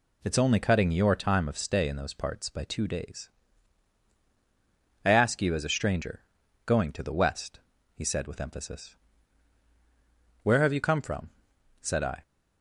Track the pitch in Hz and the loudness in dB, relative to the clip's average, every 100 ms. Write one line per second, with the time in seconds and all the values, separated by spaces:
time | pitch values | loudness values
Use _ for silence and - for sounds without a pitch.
0 | _ _ 104 123 131 104 - 113 90 82 | _ _ -2 2 4 2 4 4 4 4
1 | 104 92 - 98 76 - - 101 76 71 | 4 2 2 0 0 -6 -2 0 0 -2
2 | 69 - - - - - 87 - 101 87 | -8 -6 -6 -6 -10 -8 -6 -4 -4 -4
3 | - - - _ _ _ _ _ _ _ | -8 -12 -18 _ _ _ _ _ _ _
4 | _ _ _ _ _ _ _ _ _ _ | _ _ _ _ _ _ _ _ _ _
5 | 95 110 120 - 92 80 76 - 107 87 | 4 6 4 0 -2 -2 -2 -2 0 0
6 | - - _ _ _ _ - 120 80 69 | -4 -12 _ _ _ _ 0 2 2 -4
7 | 71 78 87 - - - _ _ _ - | -6 2 2 0 -16 -18 _ _ _ -8
8 | 78 82 69 76 67 71 - - - _ | -4 -4 -4 -8 -8 -8 -12 -14 -16 _
9 | _ _ _ _ _ _ _ _ _ _ | _ _ _ _ _ _ _ _ _ _
10 | _ _ _ _ 101 127 151 139 - 156 | _ _ _ _ 2 4 2 0 0 -2
11 | - 71 85 _ _ _ _ _ - 80 | -2 -8 -8 _ _ _ _ _ -4 -2
12 | 67 - _ _ _ _ | -2 -6 _ _ _ _